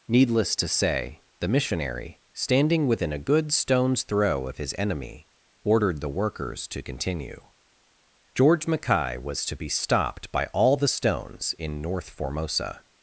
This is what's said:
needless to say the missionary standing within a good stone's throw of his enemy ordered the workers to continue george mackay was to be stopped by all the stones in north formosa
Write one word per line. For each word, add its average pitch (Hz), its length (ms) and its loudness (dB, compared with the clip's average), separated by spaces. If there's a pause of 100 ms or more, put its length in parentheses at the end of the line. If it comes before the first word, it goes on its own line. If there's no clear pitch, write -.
needless 117 500 4
to - 100 -2
say 69 540 0 (180)
the 87 80 -2
missionary 82 720 -2 (120)
standing 151 540 2
within 90 260 2
a 73 60 -4
good 151 320 0
stone's 127 520 2
throw 90 440 0
of 65 100 -8
his 71 200 -6
enemy 73 500 -4 (360)
ordered 104 380 2
the 73 80 -2
workers 71 580 -4
to - 140 -8
continue 69 600 -6 (920)
george 156 340 4
mackay 87 500 0
was 69 280 -6
to - 100 -4
be 73 140 -8
stopped - 640 -2
by 71 220 -2
all 127 240 4
the 135 100 0
stones - 760 -2
in 76 220 -4
north 87 300 -4
formosa 69 720 -4 (200)